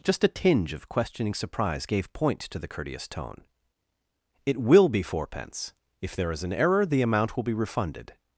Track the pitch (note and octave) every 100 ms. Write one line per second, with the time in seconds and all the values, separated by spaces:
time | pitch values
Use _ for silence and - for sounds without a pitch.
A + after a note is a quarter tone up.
0 | - F#3 G3 - F#3 C3+ D#2+ D2+ - -
1 | A#2 - G#2+ - G#2+ - G2+ D2 - G#2
2 | F2+ - D#3 G2+ - E2+ - - C#2+ B1+
3 | - - A#1+ - - _ _ _ _ _
4 | _ _ _ _ - C3 A#2 F#3 F3+ G#2
5 | F2+ E2 D2+ - G1+ - - _ _ _
6 | F#2 - F2 D#2 F2+ F2+ D#3+ G3 G3 C#3
7 | A#2 G#2+ A2 - A#2 A2 A2 - F2 A#1+
8 | A#1+ - _